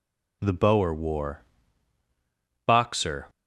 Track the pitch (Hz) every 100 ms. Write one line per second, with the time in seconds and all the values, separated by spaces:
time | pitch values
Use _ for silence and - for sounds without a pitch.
0 | _ _ _ _ 101 90 104 107 87 78
1 | 80 78 71 73 _ _ _ _ _ _
2 | _ _ _ _ _ _ - 117 120 -
3 | 82 71 - _